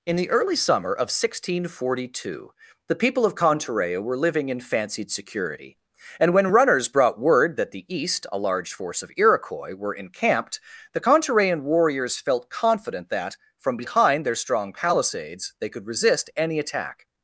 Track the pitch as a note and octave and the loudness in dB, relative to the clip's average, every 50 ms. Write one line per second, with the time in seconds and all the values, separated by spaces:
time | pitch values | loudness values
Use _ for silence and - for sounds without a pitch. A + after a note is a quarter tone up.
0 | _ E3+ E3+ F3+ F3+ - - B3 F4 G4 F4 - - - C#3+ G2+ F2 F#2 - - | _ -2 0 0 0 2 2 2 2 2 0 0 2 2 2 2 2 -2 -2 -2
1 | B2+ - - - - A3+ - - - - F3 F3 F3 E3 - - B2+ B2+ B2+ B2+ | -2 -2 0 -2 -2 -2 -4 -6 -4 -4 -2 -2 -4 -6 -6 -4 -2 -2 -2 -2
2 | B2+ B2 - - - G#2 D#2+ A#1 G#1 - _ _ - - _ _ _ - E3 - | -4 -8 -10 -10 -8 -8 -8 -8 -12 -16 _ _ -20 -20 _ _ _ -4 0 2
3 | A3+ A#3 A#3 C4 A#3 G3 F#3 - F3 D#3+ D3+ D3+ - - A#2 G#2 F2+ F2 F2+ F#2 | 2 0 2 2 2 2 2 2 2 4 4 2 -2 -2 -2 0 0 0 -2 -2
4 | G#2 A#2+ B2+ C3 D3+ E3+ D3+ D#3 C#3 C3+ B2+ B2 B2 - B2+ A2+ G#2+ G2+ - - | -2 -4 -2 0 0 0 2 0 -2 -2 -6 -6 -4 -4 -2 -2 -2 -4 -6 -10
5 | G#2 F#2 - - G2 - - G#2+ F2+ D#2+ D2 C#2 C#2 C2 _ _ _ _ _ _ | -8 -8 -8 -10 -10 -8 -6 -4 -4 -4 -6 -10 -16 -20 _ _ _ _ _ _
6 | - - - - D#3 F3 F3 G3 G3 F#3 F#3 A#3 C#4 C4 D3+ C3 A#2+ - - C#3 | -20 -20 -2 0 2 4 4 4 4 6 6 6 6 6 4 2 0 0 4 4
7 | B2+ A2+ - G#2 A#2+ D#3+ D#3 B2 C3+ E3+ D3 A#2 G#2 - - G2 F2+ _ F3+ D3+ | 4 4 2 2 2 4 4 6 4 2 0 -2 -4 -4 -6 -16 -12 _ -6 -6
8 | C#3+ F3 - - - - - G2+ G2+ G2 F#2 F#2 E2+ - - - F#2+ F2 E2+ - | -4 -4 -6 -8 -8 -8 -6 -2 -2 0 -2 -2 -4 -8 -10 -8 -8 -6 -6 -8
9 | F#2 E2+ - - G#3 A3 F#3+ - - - F#2 D2 C#2 D#2 F#2+ F#2+ G2+ G#2 - - | -10 -8 -2 4 4 4 4 4 0 -8 -10 -10 -10 -12 -10 -8 -6 -8 -6 -8
10 | G2 F2+ - - A3+ A#3 D3 A2+ A#2 - - - _ - - - - _ _ E3 | -12 -16 -8 -2 0 2 2 0 -2 -6 -14 -14 _ -20 -20 -20 -20 _ _ -2
11 | - A#3 C#4 D#4+ D#4 - B3 G#3+ G3+ F#3 F3 D#3 C3+ C#3+ D#3+ E3+ E3 D#3+ C#3 C3+ | 4 4 4 4 4 2 2 2 4 4 0 -2 0 2 4 4 4 4 2 0
12 | B2+ A#2+ - - - D3 B2+ B2 - _ - - - A3+ A3+ G#3 - - F#2 F2+ | -2 -4 -6 -4 -2 -2 -2 -2 -2 _ -6 0 2 2 2 2 -2 -8 -8 -8
13 | F2+ _ A2 G2 F2 F#2+ - _ _ _ _ _ _ C3 B2 A2+ A#2+ - - A3+ | -6 _ -4 -4 -4 -6 -10 _ _ _ _ _ _ -4 -2 -2 -8 0 2 4
14 | A3 D#3+ C#3 D#3 D3+ B2+ A#2 - - - B2+ A2 G2+ G2 - - - F3 F3 D#3 | 4 4 4 2 0 -2 -2 -2 -2 -2 -2 -2 -2 -6 -8 -4 -2 0 2 2
15 | B2+ - - F#2 D#2 D2+ F2 F#2+ - - _ _ A2 G#2+ - A#2 G2 A2 A2+ A2 | 0 -2 -4 -6 -8 -10 -10 -12 -12 -14 _ _ -10 -8 -8 -10 -10 -8 -4 0
16 | G#3 A3+ E3+ C#3 - - _ D3+ D#3+ E3 D#3+ D#3 D3 - - C3 F2 C2+ - _ | 2 2 2 2 -2 -8 _ -4 -4 -2 -2 -4 -4 -4 -6 -6 -6 -8 -12 _
17 | _ _ _ _ | _ _ _ _